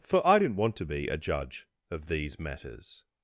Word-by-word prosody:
For 185 -1 +2
I 205 - +9
didn't 115 - +1
want 110 +1 +1
to 95 - -5
be 75 -1 -4
a - - -2
judge 70 -3 -5 0.2
of 80 -3 -9
these 75 -5 -4
matters." - - -11
80 Hz, 205 wpm, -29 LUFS, 75-115 Hz, 0.2 s, I